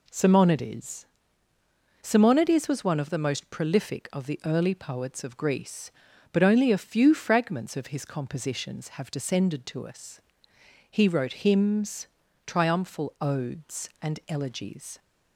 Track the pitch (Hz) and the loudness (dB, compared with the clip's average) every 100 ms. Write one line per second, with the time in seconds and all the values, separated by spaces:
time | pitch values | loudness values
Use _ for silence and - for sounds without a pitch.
0 | _ - 190 196 180 147 123 110 - - | _ 2 6 8 6 4 -2 -10 -12 -18
1 | _ _ _ _ _ _ _ _ _ _ | _ _ _ _ _ _ _ _ _ _
2 | - 214 214 269 339 330 - 262 190 156 | 2 6 6 6 4 2 2 -2 0 0
3 | 147 170 147 139 _ - 156 196 - - | -2 -2 -2 -2 _ -4 0 0 0 -12
4 | - 143 131 151 156 165 180 190 - 127 | -10 -10 -8 -6 -2 0 0 -2 -8 -8
5 | 131 - 131 120 151 123 117 - - _ | -8 -8 -12 -4 -2 -2 -6 -18 -18 _
6 | _ _ _ 170 190 233 262 190 - 214 | _ _ _ 2 4 6 4 0 -2 4
7 | 277 311 - 226 240 143 - 143 - 143 | 4 4 2 0 0 -8 -8 -10 -8 -10
8 | - 160 135 135 135 123 - - - - | -8 -8 -8 -6 -6 -6 -8 -12 -12 -12
9 | 135 135 - 185 185 147 - 127 113 - | -10 -10 -2 2 2 0 -8 -10 -12 -14
10 | - - _ _ _ _ - _ _ - | -20 -20 _ _ _ _ -20 _ _ 2
11 | 202 170 127 - 202 196 208 208 208 - | 2 2 -2 0 2 4 2 0 -4 -10
12 | - _ _ _ - 180 165 170 185 - | -16 _ _ _ -4 0 2 0 -4 -8
13 | 143 _ 147 139 123 143 - - - _ | -8 _ -4 -2 -4 -8 -12 -12 -12 _
14 | 156 156 - 151 135 - 101 - - - | -8 -8 -6 -6 -6 -8 -12 -14 -18 -20
15 | _ _ _ | _ _ _